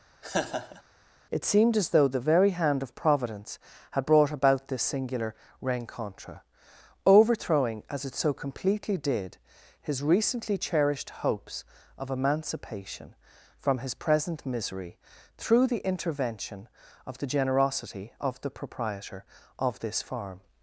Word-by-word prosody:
It -, -, -3 dB
seemed 220 Hz, +2 st, +5 dB
as 200 Hz, -6 st, +1 dB
though 150 Hz, -3 st, +7 dB
the 130 Hz, -1 st, -2 dB
very 175 Hz, +9 st, +5 dB
hand 155 Hz, -6 st, +1 dB
of 130 Hz, -2 st, -8 dB
Providence 120 Hz, -9 st, 0 dB, 0.3 s
had 135 Hz, -1 st, -1 dB
brought 150 Hz, -1 st, +6 dB
about 135 Hz, -2 st, +3 dB
this 130 Hz, -3 st, -3 dB
singular 125 Hz, -5 st, -2 dB, 0.3 s
rencontre, 120 Hz, -5 st, -6 dB, 0.6 s
overthrowing 175 Hz, -, +6 dB
as 140 Hz, -1 st, -5 dB
it 135 Hz, -2 st, -7 dB
so 150 Hz, -, +1 dB
completely 195 Hz, +9 st, -2 dB
did 125 Hz, -, -3 dB, 0.4 s
his 140 Hz, -2 st, -3 dB
recently 210 Hz, -, +2 dB
cherished 145 Hz, -6 st, 0 dB
hopes -, -, -4 dB, 0.3 s
of 135 Hz, 0 st, -7 dB
emancipation 135 Hz, -7 st, -3 dB, 0.4 s
from 135 Hz, -2 st, 0 dB
his 130 Hz, -1 st, -4 dB
present 155 Hz, +1 st, 0 dB
misery, 95 Hz, -8 st, -5 dB, 0.4 s
through 245 Hz, +3 st, +4 dB
the 235 Hz, -6 st, -3 dB
intervention 125 Hz, -, -4 dB, 0.4 s
of 130 Hz, 0 st, -9 dB
the 140 Hz, -, -4 dB
generosity 135 Hz, -6 st, 0 dB
of 130 Hz, -2 st, -3 dB
the 140 Hz, -, -4 dB
proprietor 100 Hz, -7 st, -7 dB, 0.3 s
of -, -, -1 dB
this -, -, -2 dB
farm. 95 Hz, -2 st, -8 dB
135 Hz, 125 wpm, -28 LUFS, 120-155 Hz, 0.6 s, though